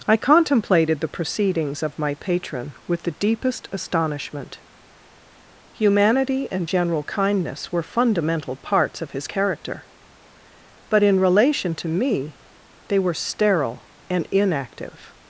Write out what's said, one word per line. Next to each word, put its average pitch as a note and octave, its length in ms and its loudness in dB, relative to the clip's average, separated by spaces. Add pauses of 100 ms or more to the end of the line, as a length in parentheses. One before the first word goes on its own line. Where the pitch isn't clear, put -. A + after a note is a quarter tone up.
I A3 100 4
contemplated G#3+ 800 4
the D#3 80 -2
proceedings E3 760 -2
of D3+ 160 -6
my D3 160 -2
patron D3 580 -4 (140)
with E3+ 160 -2
the E3+ 80 -2
deepest A3 600 -2
astonishment. D3+ 880 -6 (1120)
Humanity A#3 800 2
and F3+ 200 -4
general E3+ 360 0
kindness G3 680 -2
were F3 100 0
fundamental E3 720 0
parts - 460 -2
of D3+ 100 -8
his C#3+ 140 -6
character; - 600 -4 (1040)
but G#3 120 4
in G3+ 160 4
relation F#3 580 2
to - 120 -8
me D#3+ 540 -2 (480)
they G3 100 2
were F3+ 140 0
sterile D#3 760 -2 (220)
and F3+ 220 0
inactive. F#3 800 -2 (160)